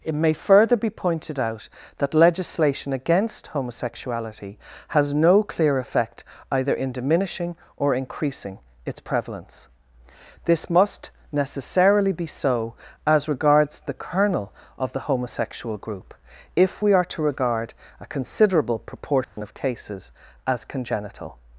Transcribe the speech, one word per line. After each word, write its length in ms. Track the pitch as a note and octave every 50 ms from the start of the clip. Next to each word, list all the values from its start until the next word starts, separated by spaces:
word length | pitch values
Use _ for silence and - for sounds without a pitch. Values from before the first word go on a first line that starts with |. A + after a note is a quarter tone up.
| _
It 120 | E3 D3+
may 180 | D3+ D#3+ D#3+ D#3
further 420 | - - - G3 G3+ A3+ A3 B3
be 140 | G#3+ - G#3+
pointed 500 | - - - F3+ E3+ D#3 - - D3 C#3
out 300 | A#2+ A2+ A2+ A2+ - - - - - - _ -
that 140 | C#3+ C#3 -
legislation 800 | D#3 E3 F3 D#3+ F#3 F3+ - - - D#3+ D3 C3+ - - C#3
against 560 | C3+ B2+ - - E3 F#3 A3 A3 - - -
homosexuality 1080 | - - D3+ C3 B2 A#2 - - A#2+ - - - C3 A#2 A#2 A2+ A2 G#2+ - G#2 G2 G#2 _ - - - - - _
has 240 | - D3+ D3 C#3+ C#3+
no 300 | D3 D#3+ E3+ F#3 G#3 G#3
clear 340 | - - - D#3+ D3 C#3
effect 460 | C3 B2 - - C3+ A#2 - _ - - - - - - _
either 220 | C#3 C3+ C3 C#3 -
in 180 | - C3+ C3
diminishing 640 | B2 C3 B2 C#3 D#3+ F3 G3 F#3 - - F3 F3 E3+ _ - _ _
or 160 | _ C#3+ C#3+ C3
increasing 680 | C3 C3+ C3 - - D#3+ C#3+ C3+ - - G2 F#2+ - _ _ _ _ -
its 140 | C#3 - -
prevalence. 680 | _ - C#3+ A#2+ A2+ - G#2+ F#2 F2 - - - - _ _ _ _ _ _ - - - - - - - - - -
This 240 | - E3+ D#3+ - -
must 420 | E3+ F3 G3+ G3+ - - - - _ _ - -
necessarily 800 | - D3 C#3+ - - C#3+ - - - F#3 F3+ G3 G#3 G#3 G3+ G3
be 140 | F3+ E3 E3+
so 480 | D#3 - - - C#3 B2+ A#2 A2+ A2+ - - - - - _ _
as 240 | D3+ D#3 D3+ - -
regards 520 | C#3+ B2 D#3 D3 D3 D3+ D3+ D3 - -
the 120 | _ - C3+
kernel 600 | _ - - - F#3 G3+ G#3 F#3 A#2+ G2+ - _ - - - _
of 140 | - C3 B2+
the 100 | - C3
homosexual 760 | - - C#3 B2 B2 A#2+ - - A2+ - - - - A#2+ G#2+
group, 360 | G2+ - A2+ G#2 F#2+ - - - _ _ - - - - _ _
if 280 | - F#3 F#3 - -
we 120 | G#3 G#3 G3
are 120 | F3+ F3
to 160 | - - -
regard 520 | D3+ D3+ C3 - C3 B2 A#2 A2+ A#2 - - _ - - - -
a 80 | -
considerable 760 | _ - C#3+ B2+ - - - G#3+ G3 F#3 D#3+ A#2 A2+ A#2 G#2+
proportion 640 | - - - - - - D3 C3 B2 _ _ G#2+
of 140 | G#2+ - _
cases 560 | - - C3+ A#2+ - - - G#2 F#2+ - - _ - - - - - _
as 200 | - B2+ A#2+ -
congenital. 760 | - - C3 B2 - A#2+ G#2 G#2 G2 - - E2 D#2+ - - _ - -